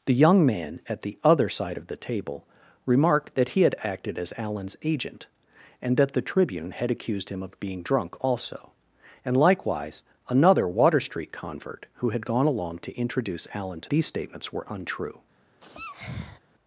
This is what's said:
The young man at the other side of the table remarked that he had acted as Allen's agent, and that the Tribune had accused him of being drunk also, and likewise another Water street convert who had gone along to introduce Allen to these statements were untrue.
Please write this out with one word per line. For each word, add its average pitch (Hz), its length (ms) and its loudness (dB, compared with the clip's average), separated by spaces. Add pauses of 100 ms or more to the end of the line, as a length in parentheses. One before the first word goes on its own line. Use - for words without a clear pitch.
The 131 100 2
young 160 300 8
man 87 420 -2
at 107 160 -6
the 104 200 -8
other 147 240 6
side 90 300 -4
of - 80 -10
the 76 100 -8
table 95 520 -8 (400)
remarked 147 480 2
that 127 140 2
he 190 120 2
had 151 220 6
acted 98 340 -6
as 90 180 -6
Allen's 104 460 -6
agent, - 460 -6 (520)
and 123 180 0
that 139 160 4
the 123 100 0
Tribune 90 480 0
had - 180 -4
accused 107 400 -4
him 95 140 -6
of - 160 -14
being 95 240 -8
drunk 104 400 -2
also, - 480 -4 (540)
and 127 120 0
likewise 101 640 2 (260)
another 135 400 6
Water 127 320 4
street - 320 -6
convert - 540 -12 (100)
who 120 140 -2
had 110 160 -4
gone 123 220 0
along 90 320 -4
to - 180 -12
introduce 120 560 -4
Allen 92 280 -6
to - 100 -8
these 151 160 2
statements - 480 -4
were 87 160 -6
untrue. 92 520 -8 (1500)